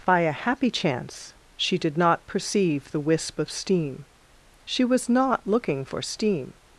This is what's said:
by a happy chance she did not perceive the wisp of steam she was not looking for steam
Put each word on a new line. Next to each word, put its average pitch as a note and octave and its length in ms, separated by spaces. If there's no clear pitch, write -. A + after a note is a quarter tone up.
by F3+ 160
a E3 100
happy A#3+ 400
chance - 640
she - 220
did D#3 200
not E3+ 300
perceive F3+ 640
the D#3+ 80
wisp D#3 380
of D3+ 140
steam D3 540
she - 180
was B3 240
not B3+ 380
looking E3+ 400
for - 180
steam F3+ 520